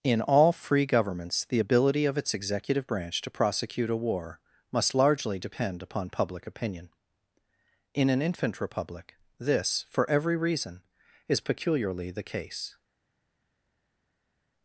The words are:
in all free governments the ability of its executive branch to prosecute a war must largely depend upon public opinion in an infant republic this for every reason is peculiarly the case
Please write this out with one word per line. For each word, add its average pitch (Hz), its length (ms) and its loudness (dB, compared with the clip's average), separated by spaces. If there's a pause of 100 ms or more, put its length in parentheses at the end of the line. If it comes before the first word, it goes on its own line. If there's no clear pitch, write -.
in 117 160 2
all 143 320 6
free 143 360 0
governments 98 580 0
the 120 140 0
ability 127 480 4
of 143 120 0
its - 160 -4
executive 101 540 -2
branch 87 360 -4
to - 100 -10
prosecute 113 580 0
a 117 60 0
war 95 440 -4 (300)
must 120 240 0
largely 131 460 2
depend 92 420 -6
upon 92 280 -6
public 90 360 -2
opinion 92 440 -6 (1040)
in 135 120 4
an 131 140 2
infant 156 380 -2
republic 87 560 -8 (240)
this 120 480 0
for - 200 0
every 156 280 2
reason 160 480 -4 (440)
is 139 120 2
peculiarly 98 720 -2
the 90 100 -6
case - 560 -10 (1900)